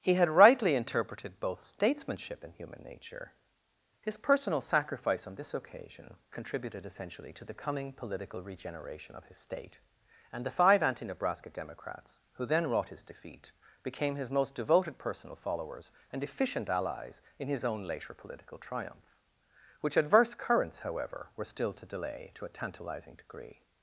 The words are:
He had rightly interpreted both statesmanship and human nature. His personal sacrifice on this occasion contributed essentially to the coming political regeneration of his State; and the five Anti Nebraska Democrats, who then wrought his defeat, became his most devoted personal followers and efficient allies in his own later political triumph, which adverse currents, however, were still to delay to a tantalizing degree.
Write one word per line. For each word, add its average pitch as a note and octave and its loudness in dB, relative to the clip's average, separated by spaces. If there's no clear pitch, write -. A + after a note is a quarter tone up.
He F3+ 4
had F3+ 6
rightly G3 10
interpreted A#2 0
both F#2 0
statesmanship - 0
and D#2+ -12
human - -12
nature. - -12
His - -6
personal G3+ 4
sacrifice C3+ 0
on G2 -10
this C#3 -8
occasion - -10
contributed A#2 -6
essentially F2+ -10
to - -14
the G#2+ -12
coming C#3 -6
political G2 -6
regeneration E2+ -10
of - -14
his - -20
State; - -10
and B2 -6
the A#2+ -4
five F3+ 6
Anti B2+ -2
Nebraska F#2 -4
Democrats, - -12
who B2+ -4
then D#3 0
wrought A2 0
his D#2+ -14
defeat, - -16
became C#3+ -2
his C3 -6
most C#3 0
devoted D3+ 2
personal F2 -6
followers E2 -6
and C3+ -4
efficient C#3+ -2
allies D#2+ -2
in C3+ -6
his C3 -2
own G#2+ 0
later E2 -6
political - -14
triumph, - -10
which D3+ 0
adverse G3 6
currents, D#3+ 0
however, E2 -6
were G#2+ -6
still G#2 -2
to - -12
delay E2+ -8
to - -10
a - -8
tantalizing - -10
degree. - -16